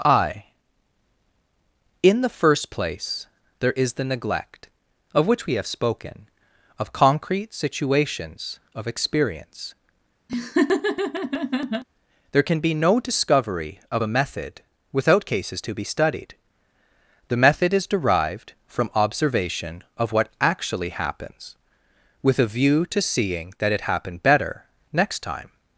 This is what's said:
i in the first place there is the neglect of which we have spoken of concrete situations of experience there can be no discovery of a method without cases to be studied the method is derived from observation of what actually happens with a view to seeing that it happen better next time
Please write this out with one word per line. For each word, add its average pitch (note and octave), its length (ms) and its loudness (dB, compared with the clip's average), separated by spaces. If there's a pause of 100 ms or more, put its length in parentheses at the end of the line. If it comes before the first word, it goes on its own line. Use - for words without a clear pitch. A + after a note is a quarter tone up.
i G#2 420 2 (1600)
in G3+ 200 6
the B3+ 80 0
first - 420 2
place - 560 -8 (320)
there B2+ 140 0
is B2+ 200 -2
the C3+ 100 -6
neglect A#2 640 -6 (460)
of D#3 140 4
which A#3 180 0
we C#3+ 80 -2
have G2+ 140 -2
spoken - 580 -6 (540)
of - 120 -6
concrete D3+ 640 2
situations - 1040 -2 (140)
of A2+ 140 -6
experience - 880 -4 (2500)
there C#3+ 100 4
can D#3+ 160 0
be D#3+ 160 0
no E3+ 240 4
discovery G#2+ 840 0 (100)
of A#2 120 0
a G#2+ 100 -2
method A2 500 -4 (300)
without C#3 340 4
cases G2 360 -4
to G#2+ 140 -8
be G2+ 100 -6
studied - 500 -2 (960)
the A#2+ 80 0
method D3 360 4
is G3 140 0
derived G2 680 0 (120)
from - 260 -2
observation G#2 920 0 (120)
of A2+ 140 -2
what A2 300 0
actually A2 480 0
happens - 680 -10 (680)
with C3+ 180 4
a A#2 60 4
view C#3 400 2
to - 140 -2
seeing F#2 580 -2
that G#2+ 120 0
it G2+ 120 -2
happen F2+ 340 -4
better B2+ 480 2 (280)
next F3 280 -2
time - 280 -10 (280)